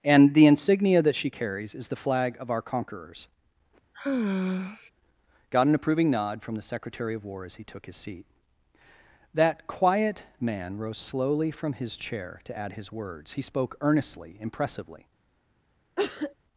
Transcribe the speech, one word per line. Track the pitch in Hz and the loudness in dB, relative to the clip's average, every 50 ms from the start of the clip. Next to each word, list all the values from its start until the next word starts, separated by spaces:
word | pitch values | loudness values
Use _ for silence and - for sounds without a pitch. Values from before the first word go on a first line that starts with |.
| - | 6
And | 143 147 143 143 143 143 | 8 10 10 10 10 10
the | 156 151 | 8 10
insignia | 147 147 139 - - 196 190 202 190 185 175 | 10 8 6 6 2 2 4 4 4 4 6
that | 151 151 127 | 4 4 0
she | - - 139 | 0 -4 -6
carries | - - 120 104 98 98 107 104 - | -6 -4 -6 -6 -4 -6 -8 -10 -10
is | 131 120 - | -10 -8 -8
the | 131 | -8
flag | - - 143 131 127 127 123 120 - | -6 -2 -2 0 0 -2 -2 -4 -8
of | 127 120 | -6 -6
our | 117 113 | -6 -6
conquerors." | - - - 123 110 - 107 92 80 80 82 - - _ _ _ _ _ _ _ _ _ _ _ _ _ _ - - 277 269 254 220 196 196 190 185 185 185 185 185 190 214 - - - _ _ _ _ _ _ _ _ _ _ _ _ | -4 -4 -6 -6 -6 -6 -12 -16 -16 -16 -18 -18 -20 _ _ _ _ _ _ _ _ _ _ _ _ _ _ -10 -6 -4 -2 0 0 0 0 0 -2 -2 -2 -4 -6 -8 -12 -16 -20 -20 _ _ _ _ _ _ _ _ _ _ _ _
got | - 127 131 | 2 4 4
an | 143 151 | 6 4
approving | 147 - 156 156 160 165 156 | 4 2 0 2 4 4 4
nod | 131 110 104 104 107 110 | 4 2 0 -2 -6 -8
from | - - 113 | -8 -8 -8
the | 107 | -8
Secretary | 101 - 120 113 - 117 - - 120 110 113 | -8 -8 -8 -8 -8 -10 -8 -6 -6 -6 -6
of | 110 104 | -6 -8
War | 101 95 95 92 | -10 -12 -12 -12
as | 87 - | -12 -14
he | - 107 | -16 -16
took | - - 98 - | -16 -16 -16 -16
his | - 87 | -14 -12
seat. | - - - 95 85 - _ _ _ _ _ _ _ _ _ _ _ _ _ - _ _ _ _ _ _ _ - | -12 -10 -10 -12 -14 -16 _ _ _ _ _ _ _ _ _ _ _ _ _ -20 _ _ _ _ _ _ _ 2
That | 151 160 165 147 - _ | 2 2 2 2 -4 _
quiet | - - - 190 180 185 208 220 214 202 - - _ _ _ | -14 -2 2 4 4 4 4 0 0 -2 -6 -16 _ _ _
man | 120 117 107 98 90 90 98 | -4 -2 -2 -4 -6 -8 -8
rose | 104 110 110 110 | -6 -6 -6 -6
slowly | - - - - 131 127 135 147 151 160 160 | -8 -10 -6 -4 -2 0 0 0 0 0 -2
from | 147 - - 151 | -4 -4 -6 -6
his | 131 - 131 110 - | -4 -4 -6 -8 -8
chair | - - - 123 107 90 90 92 - _ | -10 -8 -8 -8 -8 -8 -10 -14 -16 _
to | - 117 | -12 -10
add | 107 104 101 95 | -8 -8 -8 -10
his | 113 101 - | -12 -14 -12
words. | 110 113 104 95 85 76 76 - - | -10 -10 -8 -8 -10 -12 -14 -10 -8
He | 143 123 | -8 -8
spoke | - - 139 127 120 - _ | -4 -4 -4 -4 -4 -6 _
earnestly, | 147 147 151 151 131 - - 87 82 82 90 104 | 0 2 2 2 0 -2 -10 -10 -14 -18 -16 -10
impressively. | 170 160 - - 147 135 - - 90 80 80 76 _ _ _ _ _ _ _ _ _ _ _ _ _ _ _ _ _ _ _ - 403 - - - 302 - - _ _ _ _ | -10 -10 -4 -4 -4 -4 -4 -10 -12 -12 -16 -20 _ _ _ _ _ _ _ _ _ _ _ _ _ _ _ _ _ _ _ -4 -4 -4 -4 -8 -10 -10 -10 _ _ _ _